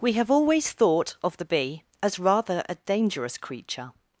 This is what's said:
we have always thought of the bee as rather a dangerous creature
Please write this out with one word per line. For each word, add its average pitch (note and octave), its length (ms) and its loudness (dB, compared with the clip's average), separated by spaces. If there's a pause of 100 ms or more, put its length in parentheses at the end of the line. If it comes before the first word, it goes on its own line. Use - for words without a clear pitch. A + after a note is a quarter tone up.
we A#3 120 2
have A3+ 180 0
always D4+ 400 4
thought E3 520 2
of E3+ 140 -4
the E3+ 80 -8
bee D3+ 380 -2 (180)
as G3+ 160 -2
rather F#3 500 0
a F3+ 60 -8 (140)
dangerous G3 500 -2
creature B2 540 -12 (300)